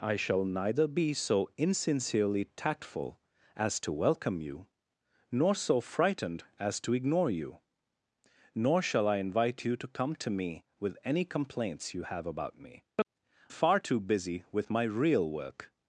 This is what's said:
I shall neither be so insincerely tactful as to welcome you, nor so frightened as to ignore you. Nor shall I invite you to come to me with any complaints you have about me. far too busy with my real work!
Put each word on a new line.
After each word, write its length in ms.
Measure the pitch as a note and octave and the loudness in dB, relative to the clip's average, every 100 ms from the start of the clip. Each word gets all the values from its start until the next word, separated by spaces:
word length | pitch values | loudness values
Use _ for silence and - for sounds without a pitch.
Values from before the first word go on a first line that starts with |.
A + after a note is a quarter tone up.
I 120 | G#2+ | 0
shall 300 | G#2 - F#2+ | -2 2 0
neither 420 | F#2+ F#2 G2+ B2 D#3 | 2 -2 0 2 2
be 260 | D3 D#3 | 2 0
so 380 | D3 - G2+ F#2+ - | -2 2 2 2 -2
insincerely 880 | E3+ F#3+ - C#3 - A2 G#2 G2+ G2+ | 0 0 0 0 0 2 2 0 -4
tactful 640 | - D#3 D3+ - - C2 - _ _ _ | -4 -4 -4 -8 -8 -8 -10 _ _ _
as 240 | - G#2+ - | -2 -2 0
to 100 | - | -4
welcome 500 | D2+ G#2+ D#3+ - F2+ | 2 2 2 -2 -4
you, 240 | D2+ D2+ G2 _ _ _ _ _ _ | -6 -10 -14 _ _ _ _ _ _
nor 220 | B2 F3 | 0 2
so 260 | G3+ - C3 | 2 2 0
frightened 640 | - - F3+ G3 F#2 E2 - _ | 2 2 2 2 -4 -6 -10 _
as 200 | G#2 - | -4 -2
to 140 | - | 0
ignore 340 | B2+ C3 E3 D#3+ | 0 2 2 2
you. 300 | F2 C#2 - _ _ _ _ _ _ _ _ _ | 0 -4 -10 _ _ _ _ _ _ _ _ _
Nor 260 | A2+ A#2+ F3 | 0 2 4
shall 260 | - A#2+ G#2 | 2 2 2
I 100 | G2+ | 2
invite 460 | F#2+ G2+ A#2+ B2+ | 2 2 2 0
you 120 | A#2+ A#2+ | -2 -2
to 100 | B2 | -4
come 280 | - C3 | -4 -4
to 160 | D#3+ B2 | -2 -2
me 340 | F#2+ F2+ D#2+ _ _ | -2 -2 -6 _ _
with 180 | G2+ - | -6 -4
any 180 | B2+ D#3+ | -2 -2
complaints 680 | F3+ D3+ C#3 - A2 D2 - | -2 -4 -4 -4 -4 -4 -8
you 100 | F#2 | -8
have 220 | F2 F2+ | -6 -6
about 340 | E2 D#2 C#2+ - | -6 -6 -8 -10
me. 240 | - - _ - - _ _ _ _ | -20 -20 _ -6 -6 _ _ _ _
far 300 | - E3 G3 | 0 4 4
too 240 | - A#2+ | 2 0
busy 440 | G2 G#2+ F2+ F2+ - | 2 0 2 -6 -2
with 200 | G#2 G2+ | -4 0
my 140 | A2 | 0
real 460 | A#2 G#2+ D#3+ B2+ D#2+ | 0 2 4 4 2
work! 400 | D2+ C2+ - - _ | -4 -8 -12 -20 _